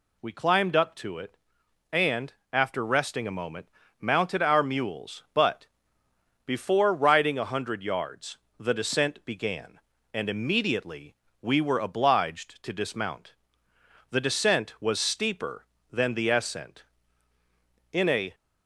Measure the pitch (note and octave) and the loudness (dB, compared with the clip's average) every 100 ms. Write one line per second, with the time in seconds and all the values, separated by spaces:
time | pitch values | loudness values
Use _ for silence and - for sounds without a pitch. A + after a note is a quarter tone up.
0 | _ _ A#2 - E3 F#3 G3 D#3 E3 - | _ _ -12 -2 2 4 4 2 2 -4
1 | G#2+ E2+ G2 _ _ _ _ _ _ D#3+ | -10 -8 -12 _ _ _ _ _ _ 0
2 | F3+ A#2 C3+ _ _ B2+ C3 C3 A2+ C3+ | 0 0 -6 _ _ 0 0 0 2 0
3 | D3 C3 A2 F#2 E2+ D#2+ - _ _ _ | 0 -6 -6 -6 -8 -10 -14 _ _ _
4 | A2 D3 F3+ F#3 D#3 D3+ C#3 C3+ A#2 D2+ | 0 0 0 0 4 4 2 -2 -4 -6
5 | G#1 - _ D3+ B2+ - _ _ _ _ | -12 -18 _ 2 2 2 _ _ _ _
6 | _ _ _ _ - B2+ - F#3+ G#3 E3 | _ _ _ _ -6 -6 2 4 4 4
7 | C#3+ D3+ D3+ C3+ G#2 C3 A#2+ G#2+ G2 F#2 | 6 6 4 -2 -2 -4 -4 -6 -2 -2
8 | D2 C2+ - - _ _ A2 A2 A2 - | -2 -10 -16 -18 _ _ -2 0 0 0
9 | D3 - - G#2 G#2+ E2+ - - _ _ | 0 -2 -10 -4 -4 -4 -10 -20 _ _
10 | _ A2 G#2 G#2 B2 G#3+ G#3 G#2+ E2 D2+ | _ -4 -4 -2 -2 0 0 -2 -4 -14
11 | D2 _ _ _ A2+ C#3+ D3+ B2+ G#2 A2+ | -16 _ _ _ 0 0 2 0 -2 2
12 | C#3 A#2+ E2+ E2 - - - G2 G#2 A2 | 4 4 2 -6 -18 -14 -10 -6 -6 -4
13 | G2+ C2 - _ _ _ _ _ _ - | -6 -6 -16 _ _ _ _ _ _ -20
14 | _ B2+ C3 - G#3+ E3+ G#2+ - G#2+ G#2+ | _ -2 -2 0 2 2 0 -4 -2 0
15 | - - A3 F#3+ D#2 A#1+ _ _ _ G#2+ | -2 -2 -4 -4 -8 -10 _ _ _ -2
16 | B2+ A2+ A2+ A#2+ - F2 B1+ - _ _ | 0 0 2 2 0 -10 -12 -20 _ _
17 | _ _ _ _ _ _ _ _ _ E3+ | _ _ _ _ _ _ _ _ _ 0
18 | F#3 B2 F#2+ _ _ _ | 2 2 -2 _ _ _